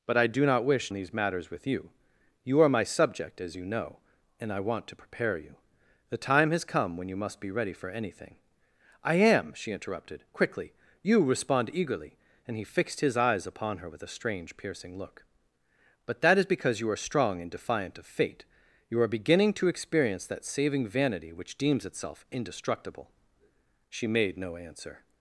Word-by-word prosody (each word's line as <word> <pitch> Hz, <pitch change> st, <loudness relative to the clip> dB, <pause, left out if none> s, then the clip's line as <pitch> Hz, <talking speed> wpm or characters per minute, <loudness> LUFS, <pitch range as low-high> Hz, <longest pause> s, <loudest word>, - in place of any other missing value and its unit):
But 120 Hz, 0 st, +1 dB
I 120 Hz, 0 st, +7 dB
do 135 Hz, +5 st, +2 dB
not 125 Hz, -5 st, +4 dB
wish 135 Hz, -7 st, +2 dB
these 95 Hz, -3 st, -8 dB
matters 100 Hz, -6 st, -2 dB
with -, -, -12 dB
you, -, -, -3 dB, 0.5 s
you 135 Hz, +5 st, +4 dB
are 155 Hz, -, +10 dB
my 115 Hz, -5 st, +4 dB
'subject,' -, -, 0 dB
as 90 Hz, -1 st, -8 dB
you 90 Hz, -1 st, -10 dB
know, 110 Hz, +3 st, -5 dB, 0.4 s
and 110 Hz, -3 st, -6 dB
I 100 Hz, -, -4 dB
want 110 Hz, -1 st, -3 dB
to -, -, -13 dB
prepare -, -, -3 dB
you. -, -, -15 dB, 0.5 s
The -, -, -3 dB
time 150 Hz, +4 st, +5 dB
has 170 Hz, 0 st, +1 dB
come 125 Hz, -, -1 dB
when 90 Hz, +1 st, -8 dB
you 95 Hz, -, -7 dB
must 105 Hz, 0 st, -6 dB
be 100 Hz, -, -7 dB
ready 110 Hz, -4 st, -2 dB
for 90 Hz, -, -11 dB
anything" 110 Hz, -2 st, -10 dB, 0.7 s
"I 160 Hz, +3 st, +2 dB
am!" 215 Hz, +4 st, +6 dB
she -, -, -7 dB
interrupted, -, -, -9 dB
quickly. -, -, -1 dB, 0.3 s
"You 220 Hz, -2 st, +6 dB
respond 130 Hz, -2 st, +1 dB
eagerly!" 180 Hz, +1 st, -3 dB, 0.3 s
and 120 Hz, -3 st, -6 dB
he 110 Hz, -, -6 dB
fixed 175 Hz, -, -1 dB
his 140 Hz, -5 st, +2 dB
eyes 120 Hz, 0 st, +3 dB
upon 105 Hz, -3 st, -6 dB
her 90 Hz, -, -12 dB
with 75 Hz, -2 st, -17 dB
a -, -, -11 dB
strange, 95 Hz, -9 st, -6 dB
piercing 90 Hz, +1 st, -11 dB
look. 95 Hz, -2 st, -13 dB, 0.8 s
"But -, -, -6 dB
that 185 Hz, +4 st, +8 dB
is 190 Hz, -, +4 dB
because 140 Hz, -, +1 dB
you 115 Hz, -1 st, -2 dB
are -, -, 0 dB
strong 120 Hz, -, +1 dB
and 85 Hz, 0 st, -10 dB
defiant -, -, -4 dB
of -, -, -19 dB
fate. -, -, -2 dB, 0.4 s
You 115 Hz, +1 st, 0 dB
are 115 Hz, -, +4 dB
beginning 165 Hz, -, +5 dB
to 185 Hz, -, +1 dB
experience 155 Hz, -, +1 dB
that -, -, -8 dB
saving 140 Hz, -3 st, 0 dB
vanity 105 Hz, -, -1 dB
which 90 Hz, +1 st, -12 dB
deems 140 Hz, -4 st, +1 dB
itself -, -, -10 dB
indestructible!" -, -, -6 dB, 0.8 s
She 120 Hz, -, -5 dB
made 110 Hz, -4 st, +2 dB
no 90 Hz, -2 st, -8 dB
answer. 85 Hz, -3 st, -14 dB
115 Hz, 190 wpm, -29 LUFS, 95-145 Hz, 0.8 s, are